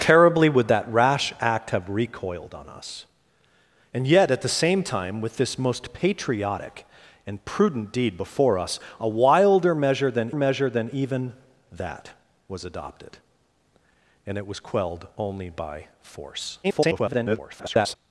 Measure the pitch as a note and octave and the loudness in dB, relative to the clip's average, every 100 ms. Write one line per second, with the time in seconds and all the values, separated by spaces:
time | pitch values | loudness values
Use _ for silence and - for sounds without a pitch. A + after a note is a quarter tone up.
0 | - E3 E3+ E3 D#3 C3 A2+ G#2+ A2 A2+ | 8 8 8 6 4 4 4 2 2 4
1 | B2+ C#3 - - A#2 A2 - G#2 F#2 G2+ | 4 2 -4 -2 -2 -2 -2 -6 -2 -4
2 | A#2+ - F#2+ F2 - D#2 - - - - | -4 -6 -8 -8 -12 -16 -18 -18 -16 -16
3 | - _ _ _ _ _ _ _ _ A#2+ | -20 _ _ _ _ _ _ _ _ -6
4 | C3 F3 E3+ B2+ B2+ - D#3+ F#3+ - A2 | 4 4 6 2 0 0 2 2 0 -4
5 | F2+ A2 A2+ - B2 - C3 A#2+ - - | -4 -6 -6 -2 -2 0 -2 -4 -10 -4
6 | F3+ G#3 - A2 G2+ G2 - - - - | -2 -2 -4 -4 -2 -4 -8 -18 -20 -20
7 | - _ - G2+ - - G#3 B2+ G#2 B2 | -20 _ -12 -12 -10 0 2 2 -4 -2
8 | A#2+ F2 F#2+ - C3+ F#2 F2 - - - | -2 -2 -6 2 2 2 -2 -8 -12 -6
9 | A2+ A2 C3 E3 G3+ F#3+ F3 D#3 C#3 C3 | -4 4 6 8 6 4 4 2 0 2
10 | C#3 A#2 A2+ D3+ C#3 C3+ C3+ A#2+ A#2 C#3 | 0 0 -2 0 0 0 0 -2 -4 -4
11 | C3 C3 B2+ - _ _ _ E2+ F2+ C#2 | -4 -4 -6 -10 _ _ _ -10 -10 -10
12 | - - _ _ _ F#2 F2 F2 C#2+ - | -16 -20 _ _ _ -12 -10 -12 -12 -16
13 | - - _ _ _ _ _ _ _ _ | -20 -20 _ _ _ _ _ _ _ _
14 | _ _ - G2+ G2+ G2 - A2+ F2+ F2 | _ _ -10 -8 -8 -12 -4 -4 -2 -6
15 | F#2+ - G#2 G2 F2+ D#2+ D#2+ D2+ - _ | -14 -8 -8 -6 -10 -10 -10 -12 -16 _
16 | - - C#2+ - - - F#3+ - D3 F#2+ | -20 -18 -16 -14 -14 -6 -4 0 0 2
17 | G#2 B2 A#2 A2 - - - A2+ G2+ - | -2 -2 -2 -4 -6 -14 0 0 0 -4
18 | _ | _